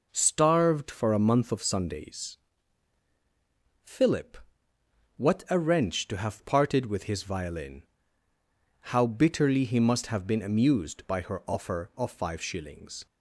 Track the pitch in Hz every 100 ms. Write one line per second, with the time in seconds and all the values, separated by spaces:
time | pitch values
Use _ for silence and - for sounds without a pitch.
0 | _ - - - 156 165 170 151 - -
1 | 113 107 107 120 117 107 - 98 87 73
2 | - - - - _ _ _ _ _ _
3 | _ _ _ _ _ _ _ _ - -
4 | 254 110 - - - _ _ _ _ _
5 | _ - 131 185 - 180 156 170 101 -
6 | - 98 107 - - 139 143 139 123 101
7 | - 101 92 95 90 82 69 67 _ _
8 | _ _ _ _ _ _ _ _ - 123
9 | 120 110 160 - 147 135 123 117 117 120
10 | - 110 95 110 98 107 135 127 76 -
11 | - 92 90 98 - 98 - 87 87 -
12 | 120 - 85 82 - 90 73 - - -
13 | - _